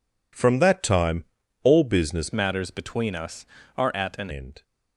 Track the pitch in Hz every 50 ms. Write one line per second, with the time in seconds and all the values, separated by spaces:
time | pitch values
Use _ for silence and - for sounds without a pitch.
0 | _ _ _ _ _ _ _ - - 123 123 131 165 190 185 - - - 101 90
1 | 85 82 82 82 - _ _ _ _ _ _ _ _ 127 151 170 156 120 107 90
2 | 80 76 92 85 78 - - 107 98 95 95 95 92 - _ - - - - 120
3 | 117 107 90 82 82 - - - - _ - - - _ _ - 127 127 - 98
4 | 95 92 - - 101 92 73 69 67 64 - - _ _ _ _ _ _ _